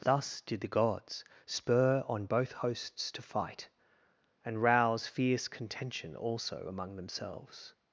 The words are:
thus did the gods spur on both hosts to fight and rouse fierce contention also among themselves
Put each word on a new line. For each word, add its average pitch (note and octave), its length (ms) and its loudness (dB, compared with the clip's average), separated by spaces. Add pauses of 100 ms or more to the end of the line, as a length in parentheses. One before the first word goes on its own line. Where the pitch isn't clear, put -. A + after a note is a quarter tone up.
thus C3+ 380 2
did G#2+ 200 -6
the A2+ 60 -6
gods G#2+ 560 0 (220)
spur C3 600 4
on G#2+ 180 -2
both A#2 300 0
hosts - 580 -6
to - 100 -10
fight - 460 -6 (760)
and A2+ 160 -4
rouse A#2 460 6
fierce B2+ 420 0
contention - 680 -8
also A2 540 -4
among F#2 300 -6
themselves - 800 -10 (180)